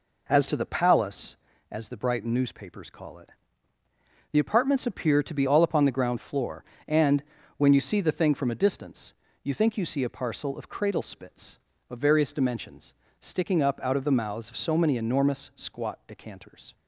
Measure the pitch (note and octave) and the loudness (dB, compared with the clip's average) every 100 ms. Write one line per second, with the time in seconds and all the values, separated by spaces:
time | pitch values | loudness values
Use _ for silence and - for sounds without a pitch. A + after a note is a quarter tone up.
0 | _ _ - D3 C#3 C3 A2+ - F3+ D3+ | _ _ 2 2 2 -2 -4 0 4 4
1 | G2+ - - - _ _ _ A2 A2+ A2+ | 2 -6 -12 -14 _ _ _ -10 -8 -4
2 | B2+ A#2+ A2+ B2 B2 - F#2 G2 E2+ - | -2 0 0 -2 -2 -6 -14 -14 -16 -14
3 | F2+ E2+ - _ _ _ _ _ _ _ | -14 -14 -20 _ _ _ _ _ _ _
4 | _ _ _ D3 D3 A#3 C4+ C#4 A#3+ - | _ _ _ 0 2 2 2 0 0 0
5 | D#3 D3 C#3+ C#3+ C3+ D3 E3+ D3+ C#3+ B2+ | 2 2 2 -2 4 4 4 4 2 2
6 | B2 B2 - C#3+ G#2+ D#2+ - - - D#3 | 0 -2 -4 -2 -2 -6 -16 -20 0 2
7 | D3 C#3+ - - - _ C#3+ C#3 - G#3 | 4 2 -2 -20 -20 _ 6 6 4 0
8 | E3 - D#3 C#3+ B2 A#2 G3+ - F#2 - | 0 2 2 2 0 2 0 0 -10 -14
9 | - _ _ _ C#3+ C3 A3 G#3+ F3 C#3+ | -16 _ _ _ -6 0 0 0 -2 -2
10 | B2 - B2 - C#3+ - - - G3+ F#3+ | -4 -4 -6 -4 -6 -8 -10 -4 -2 -2
11 | - - F2+ - - - _ _ _ A#2+ | -4 -10 -14 -12 -12 -14 _ _ _ 0
12 | D3 D3+ C#3+ - B2+ A#2 - D2 - _ | 2 4 2 0 0 -2 -10 -16 -20 _
13 | _ _ - - E3+ F3+ C#3 - B2 C3+ | _ _ -6 -4 0 2 2 0 -2 0
14 | C#3 C3 G#2+ G#2+ A2+ - - D#3+ E3 B2 | 2 0 0 -6 -8 -6 0 2 2 0
15 | A2 C3 C#3 C3+ - - - - A2+ - | 0 2 0 0 -8 -10 -10 -6 -6 -8
16 | - A2 A2+ F#2+ - - - _ | -16 -16 -14 -14 -18 -20 -20 _